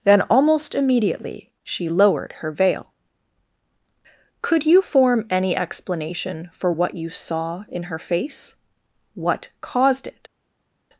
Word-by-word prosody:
Then 200 -1 +7
almost 300 +5 +3
immediately 255 -6 -1
she 175 - -4
lowered 195 +5 +2
her 155 - -6
veil." 185 +5 0 1.5
"Could 325 -2 +1
you 350 +5 +7
form 250 - +3
any 185 0 +1
explanation 170 -1 -3
for 180 +2 -2
what 175 +1 -1
you 165 -1 -7
saw 165 +3 -2
in 175 -1 -7
her 160 -3 -7
face? 175 - -2 0.6
What - - -3
caused 265 +1 +1
it?" - - -14
190 Hz, 120 wpm, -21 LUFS, 170-265 Hz, 1.5 s, Then